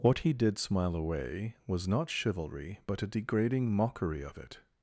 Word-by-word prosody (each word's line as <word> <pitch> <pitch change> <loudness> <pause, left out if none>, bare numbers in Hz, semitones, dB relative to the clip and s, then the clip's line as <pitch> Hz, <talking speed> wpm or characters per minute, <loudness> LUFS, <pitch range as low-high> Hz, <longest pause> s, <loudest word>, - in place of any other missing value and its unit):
What 120 +2 +7
he 160 - +3
did 110 -6 +3
smile 90 -3 +1
away 85 +7 -3
was 90 -1 -1
not 120 - +2
chivalry 85 -3 -2
but 100 +1 -3
a 105 - -1
degrading 115 +3 +1
mockery 100 - 0
of 70 - -12
it. - - -15
100 Hz, 175 wpm, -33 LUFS, 90-115 Hz, -, What